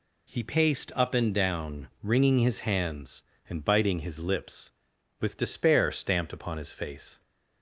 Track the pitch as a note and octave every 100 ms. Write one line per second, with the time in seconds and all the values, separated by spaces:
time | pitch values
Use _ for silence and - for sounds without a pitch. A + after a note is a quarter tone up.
0 | _ _ _ B2+ A2 D#3+ D#3+ C#3+ - -
1 | B2+ B2+ A2+ G2+ F#2+ E2+ D#2 D2 C#2+ _
2 | G#2 B2 C#3 C3 A#2+ A#2 A2+ F#2+ F2 D2
3 | C2+ - _ _ _ E2+ D2+ G#2+ G#2 F2
4 | D#2+ D#2+ E2+ F#2 - - - _ _ _
5 | _ _ G#2+ - B2 - E3 C#3+ E2 -
6 | - F2+ D#2+ D#2+ - D#2 D2 - D#2+ C#2
7 | - - _ _ _ _